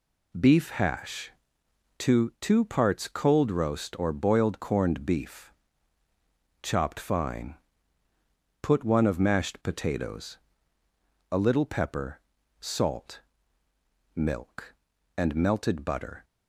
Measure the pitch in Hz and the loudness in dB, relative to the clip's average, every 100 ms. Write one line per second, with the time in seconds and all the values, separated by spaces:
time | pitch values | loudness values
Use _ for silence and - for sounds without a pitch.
0 | _ _ _ 87 127 160 - - 92 62 | _ _ _ 4 6 6 2 -2 -2 -2
1 | - - - _ _ _ _ _ _ _ | -12 -14 -14 _ _ _ _ _ _ _
2 | - 120 117 _ - 220 214 - 110 92 | 2 4 2 _ 2 2 2 2 2 2
3 | - - 147 151 131 87 78 73 - - | -6 0 2 4 2 0 -2 -4 -10 -4
4 | 87 73 98 113 110 95 - 104 92 71 | -4 0 2 4 2 -2 -2 0 2 0
5 | 69 80 - - - _ _ _ _ _ | 0 -2 -4 -16 -20 _ _ _ _ _
6 | _ _ _ _ _ _ - 95 76 - | _ _ _ _ _ _ -2 0 0 -4
7 | - 92 71 58 58 78 _ _ _ _ | -4 -2 -2 -6 -12 -14 _ _ _ _
8 | _ _ _ _ _ _ - 147 110 113 | _ _ _ _ _ _ 0 0 4 4
9 | 110 87 98 98 85 - - - 82 69 | 4 4 2 2 -2 -8 -8 -6 -4 -4
10 | 58 53 - - _ _ _ _ _ _ | -6 -10 -16 -20 _ _ _ _ _ _
11 | _ _ _ 92 104 131 147 - 82 71 | _ _ _ 0 2 2 -2 -2 -4 -4
12 | 67 - _ _ _ _ - - 92 62 | -8 -12 _ _ _ _ -10 -2 -2 -2
13 | - - _ _ _ _ _ _ _ _ | -14 -20 _ _ _ _ _ _ _ _
14 | _ - 78 62 - - - _ _ _ | _ -4 -2 -2 -10 -18 -20 _ _ _
15 | _ - 85 76 90 107 - 80 71 67 | _ -4 -2 0 0 0 -2 -4 -4 -6
16 | - - _ _ | -8 -18 _ _